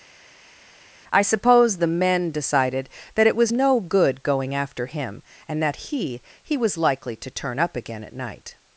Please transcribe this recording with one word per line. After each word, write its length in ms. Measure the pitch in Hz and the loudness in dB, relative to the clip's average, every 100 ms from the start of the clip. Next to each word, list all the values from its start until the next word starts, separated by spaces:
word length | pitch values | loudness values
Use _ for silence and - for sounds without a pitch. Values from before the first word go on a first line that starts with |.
| - - - - - - - - - - - | -20 -20 -20 -20 -20 -20 -20 -20 -20 -20 0
I 100 | 196 | 2
suppose 560 | 202 208 247 247 240 180 | 4 2 6 6 6 2
the 100 | 165 | 0
men 440 | 170 185 180 175 | 2 2 2 -2
decided 580 | 151 143 139 131 131 131 - - | -4 0 0 0 -2 -8 -16 -8
that 140 | - 220 | 2 2
it 80 | |
was 180 | 220 226 | 4 0
no 300 | 240 269 254 | 2 2 2
good 420 | 175 196 156 131 | 2 2 2 0
going 320 | - 139 135 | -2 -2 -2
after 320 | 139 139 - 123 | -4 -6 -6 -8
him, 360 | 156 120 113 _ - - | -6 -8 -10 _ -20 -8
and 120 | 156 | -4
that 300 | 156 - - | -2 -4 -8
he 320 | 285 160 120 - - | -6 -4 -8 -14 -20
he 160 | - 285 | -6 -2
was 200 | 226 165 | -2 0
likely 400 | 160 135 127 113 | 0 0 -6 -10
to 140 | - | -10
turn 280 | - 139 123 | -8 -6 -4
up 160 | 175 | -4
again 300 | 123 113 110 | -4 -10 -12
at 100 | 107 | -12
night. 420 | 127 123 - - - _ | -12 -12 -12 -18 -20 _